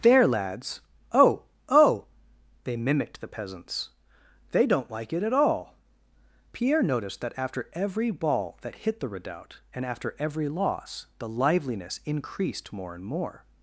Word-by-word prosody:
"There, 250 Hz, +2 st, +9 dB
lads... 95 Hz, -3 st, -2 dB, 0.3 s
oh, -, -, +7 dB, 0.3 s
oh!" -, -, +8 dB, 0.6 s
they 125 Hz, -, -3 dB
mimicked 135 Hz, +5 st, -1 dB
the -, -, -8 dB
peasants, 95 Hz, -5 st, -6 dB, 0.6 s
"they -, -, +5 dB
don't -, -, +1 dB
like 110 Hz, +4 st, -7 dB
it 170 Hz, -, 0 dB
at 220 Hz, +4 st, 0 dB
all!" 290 Hz, +2 st, +3 dB, 0.8 s
Pierre 285 Hz, +6 st, +3 dB
noticed 100 Hz, -, -1 dB
that 120 Hz, +1 st, -5 dB
after 130 Hz, -1 st, -4 dB
every 200 Hz, +6 st, -1 dB
ball 160 Hz, -7 st, -1 dB
that -, -, -8 dB
hit 220 Hz, 0 st, -3 dB
the 135 Hz, -, -3 dB
redoubt, 95 Hz, -3 st, -11 dB
and 125 Hz, 0 st, -4 dB
after 120 Hz, -1 st, -5 dB
every 150 Hz, 0 st, -2 dB
loss, 180 Hz, +7 st, -3 dB
the 115 Hz, -, -7 dB
liveliness 125 Hz, -, 0 dB
increased 150 Hz, +5 st, -4 dB
more 90 Hz, -4 st, -9 dB
and 90 Hz, +2 st, -12 dB
more. -, -, -5 dB
135 Hz, 150 wpm, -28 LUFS, 110-185 Hz, 0.8 s, There